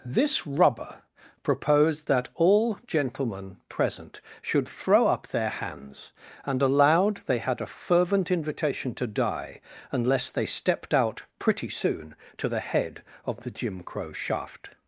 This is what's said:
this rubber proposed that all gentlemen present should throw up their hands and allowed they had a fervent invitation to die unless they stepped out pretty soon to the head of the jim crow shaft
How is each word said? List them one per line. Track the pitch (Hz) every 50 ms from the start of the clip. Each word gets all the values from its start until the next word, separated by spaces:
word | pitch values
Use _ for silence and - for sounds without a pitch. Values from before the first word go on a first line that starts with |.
| -
this | 120 127 202 294 294 - - -
rubber | 151 139 151 175 147 113 - - - - - _ _ _ _ - - _ _ _
proposed | - 135 131 - - 147 147 151 160 151 151 -
that | - 139 127 131 - _
all | - 170 180 202 214 226 240 214 - -
gentlemen | - - 151 143 123 - - 139 120 98 98 98 95 95 _ _ _
present | - - 139 110 - - 85 92 - - _ - - -
should | - - - 147 127
throw | - - - - 190 196 233 240
up | 185 127 - -
their | - - 120 110 107
hands | - - - 90 78 73 69 69 69 - - - _ _ - - - - -
and | 151 135 127 139
allowed | 131 139 143 143 147 160 175 196 214 202 - _
they | - 127 117
had | - 131 123 -
a | 113
fervent | - - - - - 180 175 180 175 196 196 175 -
invitation | 185 170 151 151 147 - - 147 131 - - 131 113
to | - 127
die | 113 104 131 120 107 85 73 71 71 67 - _ - - - - -
unless | - 127 117 123 135 127 - -
they | - 131 110
stepped | - - - _ - 170 - - -
out | 156 139 120 113 - - - _ _ _
pretty | - 226 214 - - 110
soon | - - - 175 110 82 78 78 - _ - - _
to | - - 117
the | 117 107
head | - - - 151 92 82 - - _ - - - _
of | - 113 -
the | - 123
jim | 104 - 127 107 95 92
crow | 87 - - 104 90 78 -
shaft | - - - 113 76 69 - - - - - - _ _